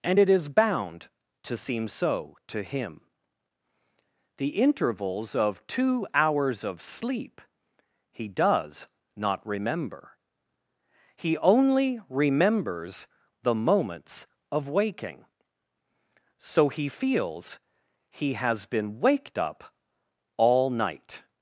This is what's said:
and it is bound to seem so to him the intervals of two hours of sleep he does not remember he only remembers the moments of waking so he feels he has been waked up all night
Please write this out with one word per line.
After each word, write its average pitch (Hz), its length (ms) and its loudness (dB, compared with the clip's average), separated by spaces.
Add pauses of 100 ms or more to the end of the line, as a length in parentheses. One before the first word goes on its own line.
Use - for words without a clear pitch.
and 185 160 4
it 196 120 6
is 175 200 4
bound 131 600 0 (340)
to 120 140 -4
seem 113 320 -4
so 95 480 -2 (100)
to 107 160 -6
him 110 380 -8 (1400)
the 139 120 -2
intervals 117 840 0
of 107 320 0
two 254 460 -2
hours 147 500 2
of 95 180 -6
sleep - 600 -8 (680)
he 110 200 -10
does 98 580 0 (300)
not 101 280 -2
remember 107 720 -4 (1000)
he 160 220 -2
only 262 600 4 (100)
remembers 135 1000 0 (360)
the 120 120 2
moments 110 680 0 (280)
of 143 160 -2
waking 151 560 -4 (1120)
so - 320 2
he 143 180 -4
feels 139 720 -4 (500)
he 139 260 -4
has 113 300 -2
been 107 360 -4
waked 269 360 0
up 80 380 -6 (640)
all 127 340 4
night 107 540 -6 (180)